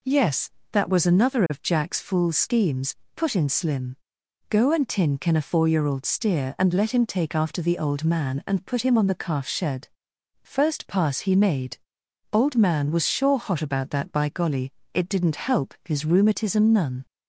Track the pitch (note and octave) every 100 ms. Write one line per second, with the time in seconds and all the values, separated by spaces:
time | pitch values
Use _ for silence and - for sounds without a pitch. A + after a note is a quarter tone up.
0 | - C#4+ F3+ - - - - G#3 F3 F3+
1 | F3 F3+ B3+ C4 E3+ D3 - E3 D3+ -
2 | - F#3 F3 D#3+ - A#3 F#3+ C3 C3+ -
3 | - - D#4+ F#3 C#3+ - E3 C#3 B2+ C3
4 | _ _ _ _ _ G#3 B3+ D#4+ C4 -
5 | D#3+ C#3 E3+ D#3+ - E3+ D#3+ D#3+ D3 C3+
6 | - - A3 D#3+ C3 - F#3 F3+ G#3+ B3
7 | A#3 F#3 D#3+ D#3+ D#3+ - E3 E3+ D3+ C#3+
8 | D#3 E3 C#3 C3 - G3 - B3 C4 A#3
9 | G3 F#3 - C#3+ C3+ - D#3+ C3 - _
10 | _ _ _ _ _ - D#4 - - G3
11 | D#3 C3+ G3 F#3+ G3+ C3+ B2+ - _ _
12 | _ _ _ G#3+ C#4 B3 G3 D3+ C#3+ E3
13 | - - C4+ C4+ - D#3+ D3 C3+ C3 C#3+
14 | - D3+ D3 - E3+ C#3 C3 _ - -
15 | F3+ F#3+ E3+ D3+ - A3 C3+ - - D3
16 | D3+ F3+ G#3 G#3 G#3 G#3+ G#3+ A3 C#3+ B2+
17 | - _